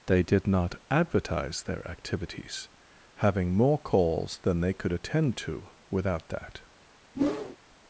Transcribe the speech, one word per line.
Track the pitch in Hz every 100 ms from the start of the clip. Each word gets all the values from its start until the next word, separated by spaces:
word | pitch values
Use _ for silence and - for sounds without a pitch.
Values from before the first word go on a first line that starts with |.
| -
They | 92
did | 85 98 -
not | 95 87 - -
advertise | 147 170 104 - 82 69 80
their | - 90 -
activities, | 85 - 90 87 - - - - - - - - -
having | 107 95 90
more | 92 131 151
calls | - 104 85 80 95 -
than | - 87
they | 90
could | 92 92
attend | 87 - 156 151 -
to | - 65 - - -
without | 95 95 82 -
that. | - - - - - - - - 262 294 427 403 - - -